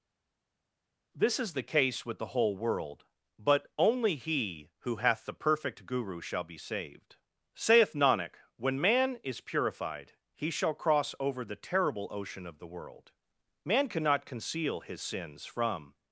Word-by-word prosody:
This 240 - +2
is 225 -9 -2
the 135 -3 -2
case 130 -1 +2
with 115 - -6
the - - -7
whole 110 -6 +2
world, 95 -9 -3 0.3
but 145 +7 +3
only 220 -7 +4
he 105 - -3
who 120 -2 -3
hath 115 -1 +2
the - - -6
perfect 155 -3 0
Guru 100 -9 -4
shall 90 - -3
be 85 -1 -14
saved. - - -8 0.4
Saith 225 -1 +7
Nanak, 130 - +3 0.2
when 135 +3 -1
man 250 +5 +4
is 130 -3 -6
purified, - - -3 0.2
he 155 - -4
shall 160 - 0
cross 150 -2 +2
over 135 -2 -2
the 105 -1 -8
terrible 175 - 0
ocean 100 -3 -8
of 80 -3 -13
the 85 - -13
world. 90 +1 -13 0.5
Man 250 - +3
cannot 155 -6 +2
conceal 145 +5 -3
his - - -10
sins 75 -1 -6
from 90 - -3
130 Hz, 155 wpm, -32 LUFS, 100-155 Hz, 0.5 s, Saith